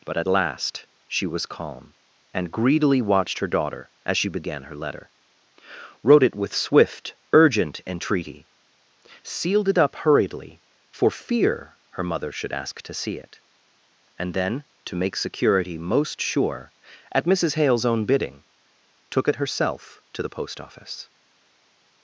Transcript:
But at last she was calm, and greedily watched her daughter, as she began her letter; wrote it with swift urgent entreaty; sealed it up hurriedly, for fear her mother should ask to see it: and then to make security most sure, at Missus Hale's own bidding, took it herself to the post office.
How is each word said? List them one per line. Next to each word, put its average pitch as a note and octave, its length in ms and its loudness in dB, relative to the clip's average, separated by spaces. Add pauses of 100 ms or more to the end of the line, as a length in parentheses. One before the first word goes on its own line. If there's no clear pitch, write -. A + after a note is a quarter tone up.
But D#2 120 -4
at E2+ 120 0
last F#2 600 -2 (200)
she - 200 -4
was E2 200 -6
calm, C2 480 -12 (380)
and F2+ 180 -2
greedily C#3 500 4
watched G2 380 0
her G2 80 -2
daughter, D2+ 440 -2 (140)
as F#2 120 0
she G#2 100 -2
began D#2 360 -6
her D2+ 120 -14
letter; D2 340 -10 (960)
wrote C#3 180 8
it B2 140 2
with G2 180 -4
swift - 640 2 (160)
urgent A2+ 540 4
entreaty; E2+ 640 -6 (720)
sealed G3 480 0
it F3+ 80 2
up D3+ 180 2
hurriedly, E2 680 2 (300)
for A#2 180 2
fear C3+ 680 -2 (140)
her F#2 120 -4
mother D#2 260 -4
should - 220 -8
ask C#2 300 -10
to - 100 -14
see F#2 240 -6
it: - 240 -16 (800)
and F2+ 160 -6
then F#2+ 320 -2 (180)
to - 120 -8
make F#2 200 -2
security F#2 640 0
most G#2 420 -2
sure, D2+ 540 -4 (380)
at C#3 140 -2
Missus F3 280 0
Hale's B2+ 320 2
own A2+ 180 2
bidding, E2 400 -2 (680)
took C3+ 200 0
it C#3+ 60 -2
herself - 680 -4 (100)
to - 100 -8
the D#2 100 -6
post - 300 -8
office. - 500 -16 (920)